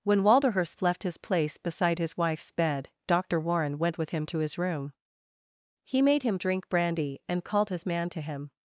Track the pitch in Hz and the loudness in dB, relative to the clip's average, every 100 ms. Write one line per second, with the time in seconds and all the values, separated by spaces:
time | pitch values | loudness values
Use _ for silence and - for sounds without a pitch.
0 | 202 202 196 254 277 190 170 - 180 180 | 2 4 6 6 4 0 -2 0 -2 0
1 | 185 - - 180 170 - 170 - 175 170 | -4 -6 -2 0 0 -4 -6 0 0 0
2 | 165 - 170 156 - - 165 139 139 _ | -2 -2 -2 -2 -6 -2 0 -2 -6 _
3 | - 175 - 165 160 170 147 147 170 170 | 0 0 2 -2 0 0 0 0 -2 -2
4 | 156 160 151 160 151 - 180 156 139 _ | -4 -4 -2 -2 -2 -2 -2 -2 -6 _
5 | _ _ _ _ _ _ _ _ _ 262 | _ _ _ _ _ _ _ _ _ 2
6 | 277 285 254 190 185 185 - 175 170 170 | 4 4 0 0 0 -2 0 0 2 0
7 | 147 135 - 175 - 208 208 175 190 170 | -2 -6 -4 -4 0 0 0 -2 -2 -2
8 | 175 175 147 139 143 _ _ | -4 -6 -6 -8 -10 _ _